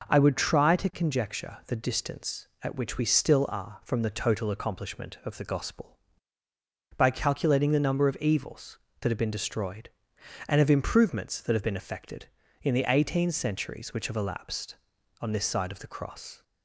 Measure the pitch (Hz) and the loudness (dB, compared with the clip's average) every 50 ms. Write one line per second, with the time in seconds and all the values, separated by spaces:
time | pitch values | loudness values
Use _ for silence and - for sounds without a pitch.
0 | - - 160 147 139 147 131 - - - - 147 143 156 175 - - 180 - - | 0 4 6 8 8 6 6 4 0 2 4 4 6 6 4 4 2 -4 -2 0
1 | 170 160 135 131 110 95 - - - - - - - - 123 113 - 120 117 - | -2 0 0 0 -2 -2 -6 -10 -10 -12 -14 -16 -6 -6 -6 -2 -2 -4 -4 -4
2 | - - - - - - - - - _ _ _ - - - 127 120 - - - | -6 -6 -10 -8 -10 -10 -10 -10 -14 _ _ _ -8 -6 -4 -4 -4 -4 -2 -4
3 | 120 - - - - - 151 135 139 - 101 101 95 98 101 - _ - 143 120 | 0 2 2 2 6 6 6 6 6 0 -2 -6 -6 -8 -14 -18 _ -2 0 0
4 | 113 107 104 - - 120 107 - 117 104 101 - - 113 95 - 98 - - - | 0 0 -2 0 2 2 2 2 2 -2 -2 0 -2 -4 -4 -4 -8 -10 -8 -10
5 | 95 85 - - - 110 - - 104 - 98 87 - - - - - - - _ | -10 -12 -12 -10 -10 -10 -8 -8 -6 -6 -6 -6 -6 -10 -12 -12 -16 -16 -18 _
6 | _ _ _ _ _ _ _ _ _ _ _ _ _ _ _ _ _ _ - - | _ _ _ _ _ _ _ _ _ _ _ _ _ _ _ _ _ _ 0 2
7 | 131 131 127 - - 143 139 - - 156 143 139 143 147 151 147 143 135 135 135 | 2 2 2 2 0 0 0 2 2 4 4 4 4 4 2 2 2 2 2 2
8 | 143 139 135 - - 151 156 147 - - - - - - - _ _ _ _ _ | 2 2 0 0 2 2 2 2 0 -6 -14 -14 -18 -20 -20 _ _ _ _ _
9 | - 120 113 107 117 110 104 101 - - - 113 101 90 95 107 - - _ _ | -2 -2 0 2 0 -2 -2 -4 -6 -4 -4 -4 -4 -4 -6 -10 -16 -20 _ _
10 | _ _ _ _ - - - - - - 151 147 147 135 147 139 131 - - 226 | _ _ _ _ -20 -20 -18 -14 -4 0 4 4 6 6 4 4 4 4 4 4
11 | 233 180 - 101 - - - - - - 113 110 101 110 101 90 - - - - | 4 4 2 -6 -6 -6 -10 -8 -2 0 0 0 0 -2 -4 -4 -6 -8 -10 -10
12 | - - - - - _ _ _ _ _ _ _ - 143 123 123 - 123 127 143 | -10 -12 -14 -14 -14 _ _ _ _ _ _ _ -2 0 0 2 2 2 2 2
13 | 151 - - 175 175 175 160 - - 113 95 - - - - - - - - 113 | 2 2 0 0 0 0 -2 -2 -2 -4 -4 -4 -6 -8 -8 -12 -12 -8 -6 -6
14 | - - 110 110 101 98 87 - - - - - - - - _ _ _ _ _ | -6 -4 -4 -2 -2 -2 -4 -8 -10 -10 -10 -10 -10 -12 -16 _ _ _ _ _
15 | _ _ _ _ - 110 107 104 - - - 107 92 92 98 - - - - - | _ _ _ _ -4 -2 -2 -2 -2 -2 -2 -2 -2 -2 -6 -10 -12 -12 -10 -10
16 | - - - - - - - - _ _ _ _ | -8 -10 -10 -14 -16 -18 -18 -20 _ _ _ _